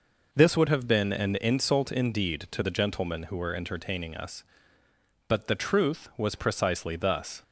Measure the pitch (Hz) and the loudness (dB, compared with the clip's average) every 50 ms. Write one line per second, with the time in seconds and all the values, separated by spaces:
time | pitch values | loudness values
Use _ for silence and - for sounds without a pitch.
0 | _ _ _ _ _ _ _ 139 151 170 - 165 160 139 151 135 120 120 113 104 | _ _ _ _ _ _ _ 6 6 6 8 2 2 4 2 -2 2 2 4 4
1 | 101 101 101 - 101 98 98 101 - 113 127 135 - - 147 139 135 - - 127 | 4 2 0 0 0 0 0 0 2 2 2 2 2 2 2 0 0 0 -2 -2
2 | 123 120 107 110 98 87 78 73 - - - - 95 95 90 - 104 104 - - | -2 0 0 0 -2 -2 -2 -6 -8 -8 -6 -2 -2 -2 0 0 0 0 0 -2
3 | 92 87 82 82 80 - 101 87 87 85 87 85 87 - 95 85 - - 95 87 | -4 -4 -4 -6 -6 -8 -6 -4 -4 -4 -4 -4 -6 -6 -8 -8 -6 -6 -6 -6
4 | 85 80 78 80 80 - - - - _ _ _ _ _ _ _ _ _ _ _ | -6 -8 -8 -10 -10 -12 -12 -16 -18 _ _ _ _ _ _ _ _ _ _ _
5 | _ _ _ _ _ _ 113 101 - - 107 - - - - 202 185 139 165 - | _ _ _ _ _ _ 0 0 2 -2 -2 -2 0 0 2 2 2 2 0 -4
6 | - - - - 107 104 - - - 117 - - 107 92 87 - - 85 82 82 | -12 -16 -6 -4 -2 -2 -2 -2 -2 -2 0 2 0 0 0 -2 -4 -6 -4 0
7 | - 98 87 71 - - - - _ _ | 0 0 0 0 -4 -10 -14 -16 _ _